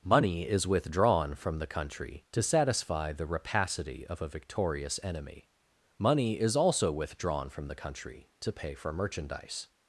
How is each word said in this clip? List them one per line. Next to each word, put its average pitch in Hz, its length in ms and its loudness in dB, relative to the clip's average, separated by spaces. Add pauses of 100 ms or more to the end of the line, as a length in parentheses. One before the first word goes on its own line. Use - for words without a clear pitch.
Money 92 460 4
is 95 160 2
withdrawn 87 680 4
from 80 240 -4
the 78 80 -4
country - 640 -8
to 120 100 0
satisfy 101 720 2
the 76 140 -4
rapacity 82 800 -2
of 87 120 -6
a 82 80 -4
victorious 76 760 -2
enemy: 80 440 -8 (520)
money 113 400 4
is 113 160 2
also 143 360 4
withdrawn 73 580 -2
from 73 180 -8
the 67 80 -8
country - 560 -12 (100)
to - 100 -2
pay 76 240 -8
for 76 200 -6
merchandise. 80 760 -6 (200)